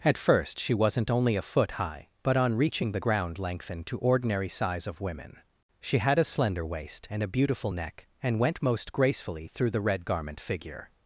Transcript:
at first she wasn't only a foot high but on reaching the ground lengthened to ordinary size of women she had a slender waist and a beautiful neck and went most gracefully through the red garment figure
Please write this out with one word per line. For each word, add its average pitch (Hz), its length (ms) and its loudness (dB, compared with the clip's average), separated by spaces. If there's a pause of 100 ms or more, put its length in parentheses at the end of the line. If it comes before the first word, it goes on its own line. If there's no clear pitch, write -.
at 147 140 4
first 101 420 4
she - 140 0
wasn't 107 380 2
only 120 240 4
a 95 80 0
foot - 280 2
high 78 380 -6 (140)
but 131 120 2
on 127 200 2
reaching 123 360 0
the 101 80 -2
ground 92 400 0
lengthened 87 500 -6
to 120 120 -6
ordinary 120 500 2
size 90 380 -2
of 95 140 -8
women 76 380 -8 (420)
she - 180 2
had 135 200 4
a 156 60 4
slender 95 400 0
waist 80 460 -8
and 107 120 -2
a 107 40 0
beautiful 120 440 0
neck 87 380 -6 (140)
and 117 180 0
went 139 220 0
most 123 320 -2
gracefully 90 540 0
through 120 240 0
the 107 100 0
red 98 240 0
garment 78 340 -2
figure - 520 -8 (140)